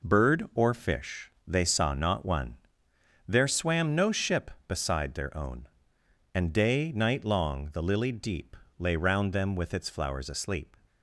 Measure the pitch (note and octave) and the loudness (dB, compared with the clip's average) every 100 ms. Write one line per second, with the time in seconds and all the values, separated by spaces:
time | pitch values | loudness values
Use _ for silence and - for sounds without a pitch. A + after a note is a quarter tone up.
0 | F2 G#2 A#2+ E3 - - A#2 A#2 - C2 | 6 6 6 4 0 2 2 2 -2 -2
1 | - - - _ - F2+ F2 - D#2 C#2 | -4 -14 -16 _ -2 0 2 2 0 2
2 | E2 G2+ F#2+ D#2+ B1 A#1 _ _ _ _ | 0 0 0 -2 -4 -10 _ _ _ _
3 | _ _ - A#2 C#3 - E3 E3 D#3+ D3+ | _ _ 0 2 2 0 0 0 2 2
4 | G#3 G#3+ - F3 - - - F#2+ - D#2+ | 0 0 0 -2 -4 -20 -6 -4 0 0
5 | C#2+ C2+ C#2 D2+ C2+ B1 B1+ _ _ _ | -2 -4 -6 -6 -8 -8 -14 _ _ _
6 | _ _ _ F#2+ E2+ D#2+ G#2+ C3+ D#3+ A2 | _ _ _ -2 0 2 2 2 -2 0
7 | A2 C3 G#2 G2 D#2 C2+ C#2+ D#2+ E2+ G2+ | 0 0 0 0 0 -2 -6 -4 0 0
8 | B2+ A2+ A2+ E2+ - - - - F2 E2+ | 0 -4 -6 -6 -8 -20 -20 -4 0 2
9 | F2+ G2 G2+ G2 G2 F#2 E2 F#2 - - | 2 2 2 0 -2 -2 -2 -4 -6 -4
10 | C#2+ C2+ C2+ C#2 - F2+ C#2 - _ _ | -4 -4 -8 -8 -4 -6 -6 -20 _ _